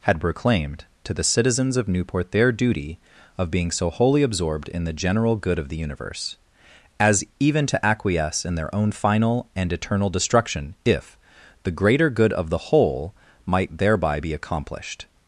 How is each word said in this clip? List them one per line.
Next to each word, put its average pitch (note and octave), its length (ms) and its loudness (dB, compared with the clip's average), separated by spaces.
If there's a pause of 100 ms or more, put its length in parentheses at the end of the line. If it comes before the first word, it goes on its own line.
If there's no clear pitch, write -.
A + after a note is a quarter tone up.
had E2 200 0
proclaimed E2 640 -2 (180)
to - 100 -8
the - 100 -4
citizens B2+ 540 2
of B2 100 -2
Newport F2+ 440 -2
their A#2 200 4
duty G#2 480 -2 (380)
of F2 140 -2
being E2+ 200 0
so F2+ 180 -2
wholly C3+ 340 2
absorbed E2+ 460 -2
in E2+ 140 -4
the E2 100 -2
general G2+ 420 0
good F2+ 240 -2
of C#2+ 100 -8
the D#2 80 -6
universe C#2+ 600 -8 (640)
as G#2+ 240 4 (160)
even D3 260 2
to - 180 -2
acquiesce F2+ 600 0
in F2+ 80 -2
their D#2+ 220 -4
own G#2 160 2
final A2+ 640 0
and F2+ 180 -2
eternal G2 380 -2
destruction, F2+ 640 0 (100)
if F2 320 0 (460)
the F#2+ 80 -2
greater B2+ 400 2
good A2 220 4
of E2 180 -2
the E2 180 -2
whole E2 460 2 (320)
might F2+ 320 -2
thereby F2 400 2
be D2+ 160 -4
accomplished. - 760 -8 (220)